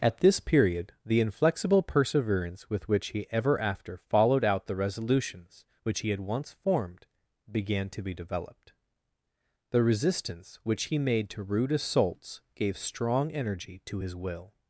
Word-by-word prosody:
At 115 -1 +3
this 190 +6 +7
period, 95 - +3
the 115 +1 +4
inflexible 160 - +3
perseverance 105 - 0
with 100 -7 -3
which 105 -2 +1
he 105 -1 -5
ever 120 +5 +2
after 100 -4 -4
followed 115 +8 +4
out 100 -3 +2
the 100 - -4
resolutions 100 -1 -2 0.2
which 110 - -2
he 110 - -2
had 100 -1 -1
once 110 +9 -5
formed, 120 - -2 0.4
began 100 -2 -2
to 100 +2 -9
be 95 -2 -5
developed. 85 0 -9 1.0
The 120 -1 +5
resistance 115 - 0
which 110 -1 -1
he 155 -2 -1
made 115 -7 0
to 105 - -8
rude 105 +8 -1
assaults 150 -2 0
gave 100 -2 -2
strong 130 +6 -1
energy 100 -9 -5
to 100 - -6
his 95 -1 -6
will. 90 -1 -9
110 Hz, 155 wpm, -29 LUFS, 95-130 Hz, 1.0 s, this